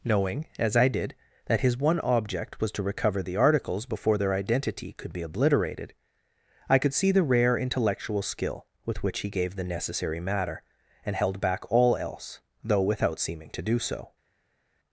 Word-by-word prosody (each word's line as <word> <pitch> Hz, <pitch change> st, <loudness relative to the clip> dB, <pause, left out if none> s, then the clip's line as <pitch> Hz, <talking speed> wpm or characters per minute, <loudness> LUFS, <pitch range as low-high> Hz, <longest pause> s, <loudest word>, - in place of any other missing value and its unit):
Knowing, 110 Hz, +6 st, 0 dB
as 110 Hz, -1 st, 0 dB
I 120 Hz, +2 st, +7 dB
did, 130 Hz, -, -2 dB, 0.3 s
that -, -, +2 dB
his 125 Hz, -2 st, +3 dB
one 155 Hz, +5 st, +2 dB
object 115 Hz, -4 st, -1 dB
was 110 Hz, -1 st, 0 dB
to 100 Hz, -, -3 dB
recover 100 Hz, 0 st, 0 dB
the 90 Hz, -1 st, -6 dB
articles 125 Hz, -7 st, +3 dB
before 110 Hz, -3 st, +1 dB
their 100 Hz, -1 st, +1 dB
identity 115 Hz, +8 st, -2 dB
could -, -, -10 dB
be 90 Hz, -, -6 dB
obliterated, 80 Hz, -1 st, +1 dB, 0.8 s
I 135 Hz, 0 st, +7 dB
could 135 Hz, +1 st, 0 dB
see 195 Hz, +5 st, +4 dB
the 190 Hz, 0 st, +5 dB
rare 125 Hz, -4 st, +4 dB
intellectual 110 Hz, -5 st, -1 dB
skill -, -, -4 dB, 0.2 s
with -, -, -4 dB
which -, -, -1 dB
he 100 Hz, -, -4 dB
gave 90 Hz, -1 st, -2 dB
the 95 Hz, -, -4 dB
necessary 85 Hz, -2 st, -3 dB
matter 95 Hz, 0 st, -3 dB, 0.4 s
and -, -, -2 dB
held 95 Hz, +1 st, -1 dB
back 95 Hz, +1 st, -1 dB
all 120 Hz, +1 st, +6 dB
else, -, -, -8 dB, 0.2 s
though 105 Hz, -3 st, +2 dB
without 95 Hz, -5 st, 0 dB
seeming 80 Hz, -1 st, -4 dB
to -, -, -7 dB
do 115 Hz, +6 st, +1 dB
so. -, -, -5 dB
105 Hz, 175 wpm, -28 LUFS, 95-125 Hz, 0.8 s, I